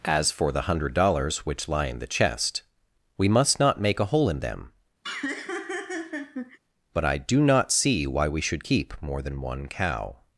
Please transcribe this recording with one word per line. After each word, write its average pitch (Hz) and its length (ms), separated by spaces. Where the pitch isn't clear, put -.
As 78 260
for 76 200
the 69 100
hundred 73 340
dollars 80 500
which - 240
lie 76 160
in 62 140
the 60 80
chest, - 560
we 98 120
must 120 300
not 139 200
make 104 200
a 107 60
hole 143 240
in 73 100
them, 57 320
but 80 120
I 71 120
do 120 240
not 135 300
see 101 360
why 69 200
we 76 140
should - 240
keep - 400
more 69 180
than 69 220
one 65 240
cow. 58 500